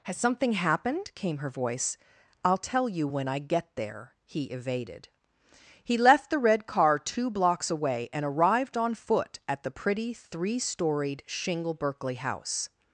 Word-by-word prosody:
"Has 185 -1 -6
something 240 0 +2
happened?" 215 - 0
came 175 -6 -3
her 145 0 -5
voice. 125 -1 -2 0.5
"I'll 180 +1 +5
tell 255 +6 0
you 160 -8 -2
when 140 -1 -3
I 135 +1 -1
get 170 +4 -2
there," 105 +3 -8
he 155 -4 -5
evaded. 125 -1 -7 0.7
He 240 -1 0
left 270 +3 +8
the 310 - +2
red 220 -4 +4
car 150 -1 +5
two 245 - -3
blocks 180 -5 +2
away 135 -8 -1
and 150 -1 -3
arrived 200 - +3
on 230 0 +1
foot 220 0 -1
at 140 0 -3
the 130 - -3
pretty, 220 - -2
three 190 +3 -4
storied, 145 - -1
shingle 165 -2 -3
Berkeley 140 -4 -4
house. 125 - -3
170 Hz, 160 wpm, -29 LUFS, 140-225 Hz, 0.7 s, left